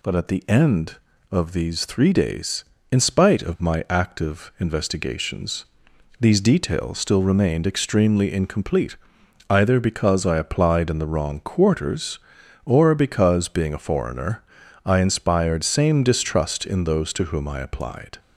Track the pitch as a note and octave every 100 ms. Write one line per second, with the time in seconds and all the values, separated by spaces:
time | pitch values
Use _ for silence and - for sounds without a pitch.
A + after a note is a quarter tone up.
0 | - F2+ - F#2 - A2 D#3+ F#2 D#2+ -
1 | _ _ _ F#2+ E2+ F2+ E2 E2 - -
2 | D#3+ F#3 B1 G1+ - - _ _ _ B2+
3 | - - G3 C#3+ - E2 E2+ D#2+ - F2+
4 | F2+ - D#2 D#2 - _ F2 D#2 - D#2+
5 | C2+ A#1 - G1+ C2 - - _ _ _
6 | _ _ A2+ G#2 G#2 E3+ - E2+ A#1+ -
7 | - G2 F#2+ F#2+ G2+ D#2+ F#2+ - - G#2+
8 | G#2+ G#2 G2 G2 F#2+ A2 - F#3 - -
9 | _ _ _ _ _ G2 G#2 B2+ A2+ -
10 | G#2 F#2+ F2+ D#2+ D#2 - F2 E2+ E2 D#2+
11 | D#2 D#2 D2 D2 - - G3+ F3 D2 D#3
12 | - - _ - - _ - B2+ D#3+ D3+
13 | C#3 - F2+ F2 F2 F#2 D#2 D2 - C#2+
14 | A#1+ B1 D2+ A2 _ - - - - F#2
15 | F#2 - - E2+ E2 E2 - - D3+ D3
16 | B2 A#2+ - F#2 D2+ - - F#2+ E2 D#2+
17 | D#2+ - F2 D#2 D2 C#2 C2 - A#1+ -
18 | - - _